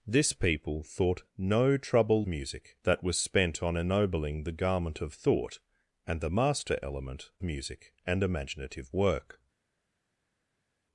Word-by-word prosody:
This 140 +7 +5
people 80 -3 -1
thought 90 +3 0
no 115 +8 +4
trouble 110 -5 +4
music 75 -7 -7
that - - +3
was 90 -2 +1
spent 90 -2 +2
on 85 0 0
ennobling 85 -4 0
the 85 - -5
garment 85 -1 -1
of 80 -2 -6
thought - - 0 0.5
and 80 -1 -4
the 80 - -2
master 130 - +1
element 70 -1 -9
music 75 -7 -7
and 90 +2 +1
imaginative 70 -6 -5
work. 95 +1 0
90 Hz, 125 wpm, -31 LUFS, 75-100 Hz, 0.5 s, This